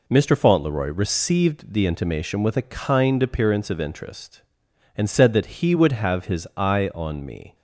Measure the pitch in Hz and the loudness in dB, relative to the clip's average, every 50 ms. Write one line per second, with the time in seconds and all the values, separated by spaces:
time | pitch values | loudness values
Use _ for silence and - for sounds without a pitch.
0 | _ _ 117 139 143 - 156 - - 120 98 82 71 76 73 73 69 71 76 90 | _ _ 2 2 4 4 2 4 6 6 6 6 2 -2 -4 -2 -4 -4 -2 -2
1 | 101 - - - - - 175 175 175 165 147 - - - 98 107 98 87 85 - | -2 -2 -2 -4 -2 0 0 2 2 0 0 -4 -14 -6 -2 0 0 0 0 0
2 | 95 85 80 76 - - - 101 104 110 101 135 - - - - - - 139 131 | -2 -2 -2 -4 -4 -4 -4 -2 -2 0 0 -2 -6 -6 -14 -10 -2 0 2 2
3 | 131 135 135 127 131 127 - - 113 107 104 104 101 - 95 78 78 71 - - | 2 2 2 0 0 -2 0 0 2 2 2 0 -2 -4 -4 -4 -4 -6 -6 -10
4 | - - - - - - _ _ _ _ _ _ _ _ _ _ _ _ _ - | -14 -14 -14 -18 -20 -20 _ _ _ _ _ _ _ _ _ _ _ _ _ -4
5 | 107 107 - - 131 120 107 107 - - - - - 170 175 160 165 156 131 104 | -4 -2 4 4 4 6 4 2 0 -2 -8 -4 0 0 4 4 4 2 2 0
6 | 110 92 90 92 - - 92 82 85 - _ - 98 98 98 101 98 92 - 85 | -2 -2 -2 -2 -2 -4 -6 -6 -6 -10 _ -2 0 0 2 0 0 -2 -4 -6
7 | 82 78 76 71 69 65 55 50 50 - _ _ | -6 -6 -6 -8 -8 -12 -14 -16 -18 -20 _ _